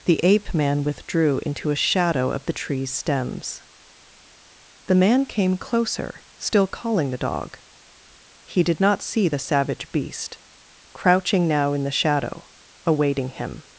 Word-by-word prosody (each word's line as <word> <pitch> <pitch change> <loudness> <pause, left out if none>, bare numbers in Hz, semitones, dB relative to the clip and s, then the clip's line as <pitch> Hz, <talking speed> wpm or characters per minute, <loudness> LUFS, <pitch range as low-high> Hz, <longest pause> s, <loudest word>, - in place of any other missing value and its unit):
The 170 -3 +4
ape 200 +3 +4
man 145 -2 +1
withdrew 150 0 0
into 150 +1 -3
a 150 - +1
shadow 160 -5 +2
of 135 - -5
the - - -2
tree's 135 -2 -4
stems. 130 -1 -3 1.2
The 185 - +4
man 225 +9 +5
came 185 -7 0
closer, 230 +3 -3
still 200 -3 +2
calling 190 - -2
the 125 - -4
dog - - -5 0.9
he 180 - +3
did 170 +1 0
not 200 +1 +4
see 205 -6 +1
the 145 -3 -2
savage 140 0 -1
beast, - - -5 0.5
crouching 180 0 +3
now 145 -2 +2
in 140 -1 -1
the 140 - -3
shadow, 145 0 0 0.4
awaiting 140 -4 +1
him. - - -9
155 Hz, 145 wpm, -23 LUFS, 140-185 Hz, 1.2 s, man